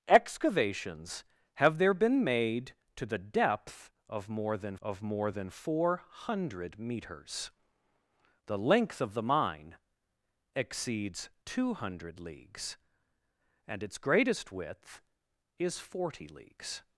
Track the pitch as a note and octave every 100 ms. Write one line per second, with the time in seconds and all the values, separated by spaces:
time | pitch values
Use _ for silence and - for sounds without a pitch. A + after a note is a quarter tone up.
0 | - G#3+ - - D#4+ F3+ G#2 F#2+ G2 D#2
1 | E2+ - - _ _ - C#3+ D#3 F#3+ F#3
2 | A3+ C4+ F3 A#2+ A2+ A#2 B2+ - _ -
3 | A2+ A2 G2+ A3 G3 G#2+ - - - _
4 | - G#2+ G2 A2 G#2+ G#2+ G2+ F#2+ G#2+ F#2+
5 | G#2+ G#2 G#2 G2+ F#2 - - D#3 E3+ F3+
6 | - - - G#3 E3+ F#2 F2 - A#2 A#2
7 | - D#2 - - - _ _ _ _ _
8 | _ _ _ _ - G2+ A2+ A3 A3 -
9 | B2 G#2+ A2+ D3 A2 D2+ D#2 - _ _
10 | _ _ _ _ _ C3+ - - - A2
11 | G#2 - - _ - - B3+ G#3+ G#2 F2+
12 | E2+ E2 E2+ C#2 B1 - - - _ _
13 | _ _ _ _ _ _ - G#2 G#2 -
14 | C3+ F3 B3+ G3+ - F#2+ D#2 F#2 - -
15 | _ _ _ _ _ _ F3 - - F#3
16 | F3 - D3+ D3 - - - - _